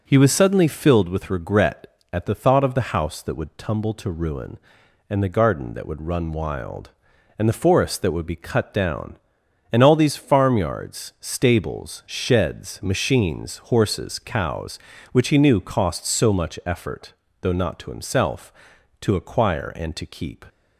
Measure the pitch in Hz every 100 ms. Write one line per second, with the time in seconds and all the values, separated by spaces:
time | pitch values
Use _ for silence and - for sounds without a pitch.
0 | _ 139 139 - 196 196 160 - 156 117
1 | 87 92 - 95 82 101 82 - - _
2 | _ - - 107 135 135 135 127 113 95
3 | 76 - - 67 78 - - 107 107 104
4 | 98 80 80 69 50 - _ _ _ _
5 | _ 101 98 101 113 80 60 57 50 76
6 | 78 87 82 78 78 69 50 50 50 _
7 | _ _ _ - 110 - 165 170 80 -
8 | 98 80 82 85 - 131 - 107 90 62
9 | 50 - _ _ _ _ _ 117 135 156
10 | 151 - - 139 131 117 78 53 50 -
11 | - _ - - 127 113 80 55 50 -
12 | - - - 120 80 57 - - 95 92
13 | - 131 92 60 57 - - 117 104 -
14 | 55 - - 113 82 50 50 - - -
15 | - 131 - 147 147 104 - - 90 -
16 | - - 117 95 80 - 87 85 - -
17 | - _ _ _ 92 90 87 - - 57
18 | - 135 85 58 - _ - _ _ _
19 | - 92 - - 107 76 55 - 80 -
20 | - - 73 53 - _ _